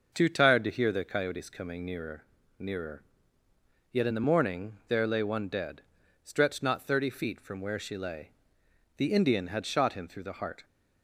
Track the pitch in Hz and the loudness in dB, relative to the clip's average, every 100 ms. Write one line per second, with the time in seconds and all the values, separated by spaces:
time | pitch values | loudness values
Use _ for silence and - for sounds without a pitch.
0 | _ - 165 165 139 123 107 110 117 98 | _ 2 2 6 6 6 2 0 0 0
1 | 87 104 92 87 - - 87 87 90 90 | -2 -2 -2 -6 -10 -10 -8 -6 -6 -6
2 | 80 76 _ _ _ _ 95 95 82 73 | -8 -12 _ _ _ _ -6 -6 -6 -10
3 | _ _ _ _ _ _ _ _ _ 123 | _ _ _ _ _ _ _ _ _ 0
4 | 120 110 127 165 113 90 104 104 _ 117 | 0 0 2 4 2 -2 -10 -14 _ 0
5 | 110 110 104 110 98 101 80 71 _ _ | 2 0 0 -2 -2 -4 -4 -10 _ _
6 | _ _ - - 147 - 135 127 - 139 | _ _ -6 2 2 2 -2 -2 0 0
7 | 135 - 117 - - 98 98 104 - 101 | 0 -2 -6 -6 -10 -8 -4 -6 -6 -6
8 | 92 78 76 _ _ _ _ _ _ _ | -6 -8 -12 _ _ _ _ _ _ _
9 | 143 208 160 107 90 107 - 147 127 - | 2 4 4 4 2 -6 -2 2 2 0
10 | 82 - 92 - 92 - - _ _ _ | -10 -10 -10 -6 -8 -8 -20 _ _ _